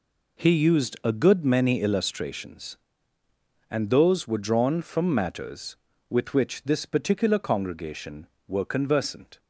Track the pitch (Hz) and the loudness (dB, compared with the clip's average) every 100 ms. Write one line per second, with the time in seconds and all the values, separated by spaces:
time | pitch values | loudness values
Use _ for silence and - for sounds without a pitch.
0 | _ _ _ _ 165 165 156 165 123 - | _ _ _ _ 2 4 4 2 0 -4
1 | 117 110 160 196 139 127 127 120 104 98 | -4 2 4 4 4 4 2 2 2 0
2 | - - 71 - - - - - _ _ | -2 -6 -8 -8 -14 -16 -18 -18 _ _
3 | _ _ _ _ _ _ _ 113 104 127 | _ _ _ _ _ _ _ -4 2 4
4 | 175 185 - 110 101 113 123 170 160 - | 6 2 -2 -4 0 2 2 -2 -4 -4
5 | 180 127 90 - 62 71 - - _ _ | 0 0 -2 -6 -12 -12 -16 -18 _ _
6 | _ 120 - 139 117 - 135 151 - 147 | _ -2 0 0 0 -4 -4 -4 -2 -4
7 | - 196 226 208 - 107 95 80 80 76 | 0 0 2 0 0 -2 -2 -6 -10 -10
8 | 78 73 85 _ - 95 92 131 135 147 | -12 -14 -18 _ -6 -4 -2 -4 0 -2
9 | - - - - | -2 -12 -20 -20